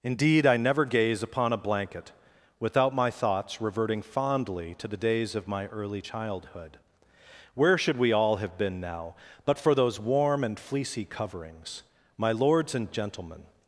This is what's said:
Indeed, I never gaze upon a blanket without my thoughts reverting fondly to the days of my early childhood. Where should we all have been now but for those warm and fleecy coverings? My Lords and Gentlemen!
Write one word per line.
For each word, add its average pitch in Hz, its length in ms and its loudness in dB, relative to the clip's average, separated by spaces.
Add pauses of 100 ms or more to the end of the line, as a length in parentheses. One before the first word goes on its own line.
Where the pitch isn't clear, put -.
Indeed, 139 420 4
I 127 120 8
never 135 280 2
gaze 113 360 2
upon 117 320 0
a 113 40 0
blanket 101 540 -4 (480)
without 131 340 2
my 123 180 2
thoughts 101 500 -2
reverting 110 400 0
fondly 101 760 -2
to - 120 -10
the 104 100 -6
days 113 380 0
of 98 120 -4
my 101 200 -4
early 104 340 -6
childhood. 92 800 -10 (760)
Where 170 220 4
should 151 200 0
we 120 160 4
all 107 240 4
have 95 200 -6
been 92 220 -2
now 85 360 -8 (300)
but 143 140 0
for 147 160 4
those 123 240 2
warm 139 440 0
and 107 160 -4
fleecy 131 460 -6
coverings? 82 800 -10 (340)
My 113 140 0
Lords 143 440 2
and 113 160 -4
Gentlemen! 87 540 -8 (220)